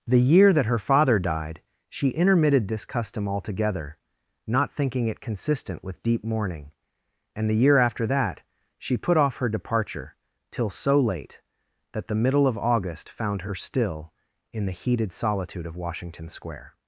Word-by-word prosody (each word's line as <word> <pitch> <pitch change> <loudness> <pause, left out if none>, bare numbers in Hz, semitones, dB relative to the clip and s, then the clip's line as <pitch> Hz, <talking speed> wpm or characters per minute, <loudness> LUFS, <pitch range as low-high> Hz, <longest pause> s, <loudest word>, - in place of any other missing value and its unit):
The 125 +1 +5
year 180 +10 +8
that 150 -8 +3
her 115 +1 +1
father 130 +1 +4
died 80 -2 -4 0.3
she 140 - -1
intermitted 155 - +3
this 110 -1 -2
custom 105 -3 -4
altogether, 100 -6 -3 0.5
not 130 +6 +1
thinking 130 -5 -1
it 110 - -6
consistent 130 +6 -2
with 95 -1 -10
deep 115 -2 0
mourning; 95 -10 -4 0.6
and 110 0 -1
the 110 - +1
year 140 +5 +6
after 120 -3 +2
that 130 - -1 0.4
she 125 - -1
put 175 +5 +1
off 140 -5 +3
her 120 - -1
departure 110 0 -4 0.3
till 115 -4 -3
so 140 - +2
late 95 - -3 0.5
that - - -7
the 105 - -2
middle 135 +5 +3
of 120 -4 -1
August 105 -10 -1
found 100 -5 -4
her 100 +1 -5
still 90 -5 -3 0.4
in 110 -3 -4
the 95 - -2
heated 110 +3 -2
solitude 95 -4 -2
of 80 - -10
Washington 85 -1 -8
Square. - - -9
110 Hz, 165 wpm, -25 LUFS, 95-130 Hz, 0.6 s, year